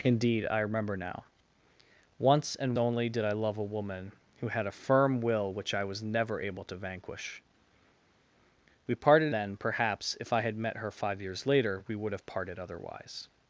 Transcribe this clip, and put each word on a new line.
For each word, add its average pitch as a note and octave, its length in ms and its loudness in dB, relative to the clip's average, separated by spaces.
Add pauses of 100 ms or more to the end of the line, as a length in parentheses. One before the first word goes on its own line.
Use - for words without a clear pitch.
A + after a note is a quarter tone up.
Indeed, A#2 460 4
I A2 100 0
remember G#2+ 380 -2
now. F2+ 260 -8 (920)
Once C#3 420 4
and B2+ 180 0
only A#2+ 320 2
did A2+ 160 0
I G#2 80 2
love G#2+ 240 0
a G#2+ 60 -2
woman G2+ 500 -6 (260)
who A#2+ 80 -4
had A2 180 -2
a G2 60 -2
firm C3+ 480 4
will A2 320 2
which G2+ 220 -4
I G2+ 100 0
was G2 180 -6
never A2 380 -2
able F#2+ 260 -6
to F#2+ 100 -10
vanquish... - 680 -10 (1500)
We A#2+ 60 0
parted D3+ 400 6
then, G#2 280 -2
perhaps, A2 600 -2
if - 140 -2
I A2+ 80 4
had A2 160 -2
met A2 220 -4
her A2 120 -4
five G2+ 300 -4
years F#2 240 -8
later A2+ 420 2
we A2 80 -4
would G#2 180 -4
have F#2+ 120 -8
parted F#2 340 -6
otherwise... E2+ 680 -12 (220)